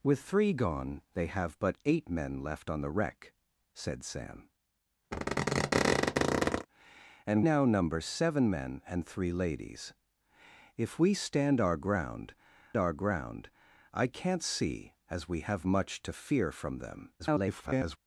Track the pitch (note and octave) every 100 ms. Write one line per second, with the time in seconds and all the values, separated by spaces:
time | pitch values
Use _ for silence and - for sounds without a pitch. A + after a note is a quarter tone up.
0 | C#3 C#3 - G3 G#3+ D3 G#2 C#2+ C2 C#2+
1 | _ F#2 E2 G2 F2 - G2 - C#3+ D#3+
2 | - E2+ C#2 C2+ C#2 D#2 - D#2 C#2+ E2+
3 | E2 - - _ _ _ _ - - C2
4 | - - G#1+ - - _ _ _ _ _
5 | _ - - - - - - - - -
6 | - - - - - - - _ - -
7 | - - - G#2 A2 D3+ C3+ G#2 E2+ E2
8 | - - E3 D3 A#2 D#2+ C2 C2+ - F2+
9 | D#2+ - F2+ F2 F2+ B1+ - - - -
10 | _ _ _ _ - - - - A2+ -
11 | F3 G3+ - D3 C#3+ C3 F#2+ E2 F#2+ G2+
12 | C2 A1+ A1 - - - - A2+ F2 D2
13 | G2 F2+ A#1+ A#1 - _ - - _ -
14 | B2 - F3+ F#3 - - F2+ A1+ G1+ _
15 | _ F2 - E2+ - G2+ F2+ G2 - -
16 | - - - C#3+ E2 - D2 B1+ A1+ G1+
17 | - _ - F#2+ G2 - - C3 E2+ -